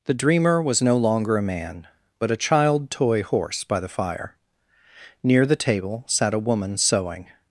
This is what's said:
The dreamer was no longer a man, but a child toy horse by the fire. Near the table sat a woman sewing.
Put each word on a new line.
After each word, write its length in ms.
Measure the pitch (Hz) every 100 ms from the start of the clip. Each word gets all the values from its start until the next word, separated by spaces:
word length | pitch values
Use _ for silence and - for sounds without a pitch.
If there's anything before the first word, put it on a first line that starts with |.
The 80 | -
dreamer 480 | 123 143 170 170 170
was 180 | 156 117
no 160 | 127 123
longer 400 | 113 110 107 110
a 60 |
man, 420 | 101 90 82 85 82 _ _ _
but 140 | 113
a 60 | 113
child 520 | - 156 151 147 139
toy 320 | - 123 110
horse 420 | 95 117 82 -
by 160 | - 98
the 100 | 90
fire. 460 | - 92 82 - _ _ _ _ _ _ - - _
Near 240 | 127 127
the 100 | 135
table 500 | 151 - 104 95 113 -
sat 260 | - 110
a 60 | 107
woman 380 | 110 110 95 101
sewing. 500 | - 104 90 85 87 _ _